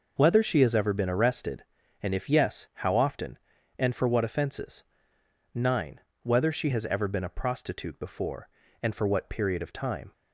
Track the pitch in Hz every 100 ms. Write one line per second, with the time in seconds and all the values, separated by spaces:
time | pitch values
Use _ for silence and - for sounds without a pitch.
0 | _ - 147 214 220 151 123 110 104 98
1 | 92 92 120 - - 65 - _ _ _
2 | 101 95 - 151 123 - - - 92 101
3 | 139 - 73 - _ _ _ - 131 -
4 | 123 120 113 - 143 - - - _ _
5 | _ _ _ _ _ 120 127 127 76 -
6 | _ _ 117 120 156 151 151 123 - 101
7 | 101 98 90 - 123 127 - 95 85 71
8 | 90 - 87 69 - _ _ _ 113 -
9 | 104 101 - - 101 87 82 - 131 87
10 | - _ _